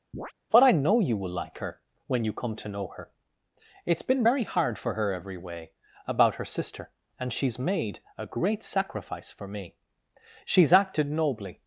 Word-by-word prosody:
But 235 Hz, +3 st, +9 dB
I 260 Hz, -2 st, +8 dB
know 190 Hz, -, +3 dB
you 125 Hz, -, +1 dB
will 95 Hz, -2 st, -5 dB
like 90 Hz, -, -6 dB
her -, -, -7 dB, 0.3 s
when 120 Hz, -3 st, 0 dB
you 110 Hz, -, -1 dB
come 115 Hz, -3 st, -5 dB
to 105 Hz, -, -7 dB
know 100 Hz, -2 st, -5 dB
her. -, -, -12 dB, 0.8 s
It's 170 Hz, -2 st, 0 dB
been 260 Hz, -2 st, +1 dB
very 240 Hz, +2 st, +3 dB
hard 115 Hz, -, -1 dB
for -, -, -3 dB
her 105 Hz, -2 st, -1 dB
every 95 Hz, +1 st, -7 dB
way 85 Hz, -2 st, -10 dB, 0.4 s
about -, -, +4 dB
her -, -, -5 dB
sister, -, -, -2 dB, 0.3 s
and 125 Hz, -1 st, -3 dB
she's 125 Hz, -3 st, +1 dB
made 135 Hz, -, -2 dB, 0.2 s
a -, -, -7 dB
great 210 Hz, +5 st, -2 dB
sacrifice 195 Hz, -, -2 dB
for 100 Hz, -, -11 dB
me. 100 Hz, -3 st, -9 dB, 0.7 s
She's 175 Hz, -3 st, +6 dB
acted 185 Hz, -6 st, +4 dB
nobly." 135 Hz, -, -2 dB
125 Hz, 180 wpm, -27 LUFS, -, 0.8 s, But